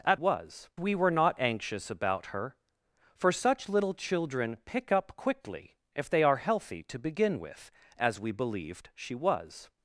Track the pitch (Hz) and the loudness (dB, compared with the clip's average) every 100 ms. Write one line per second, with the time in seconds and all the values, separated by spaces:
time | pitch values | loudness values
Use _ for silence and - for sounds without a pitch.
0 | - 190 175 117 82 - - - 190 202 | 2 4 4 0 -4 -18 -16 -4 -2 4
1 | 180 165 165 - 127 110 - 101 - 98 | 4 6 4 4 0 0 -4 -8 -6 -2
2 | 98 95 - 98 120 _ _ _ _ _ | 0 0 -4 -6 -6 _ _ _ _ _
3 | _ _ 185 175 247 269 - 202 196 - | _ _ 0 2 0 0 0 0 0 -4
4 | - 180 160 131 113 117 - 247 - 196 | -2 -2 -2 -2 -2 -4 -6 -8 0 0
5 | - - 262 - - 82 - _ _ - | 0 -4 -4 -4 -8 -10 -12 _ _ -8
6 | 143 165 151 135 196 220 - 85 - 123 | 0 4 4 4 0 -2 -2 -12 -10 -8
7 | 151 156 214 131 80 - - _ - - | -6 0 0 0 -8 -14 -20 _ -20 -2
8 | 117 98 110 101 123 104 78 90 - - | -2 0 -4 -2 -4 -4 -8 -12 -16 -16
9 | - 123 180 110 82 - - _ | -10 -2 0 0 -6 -18 -20 _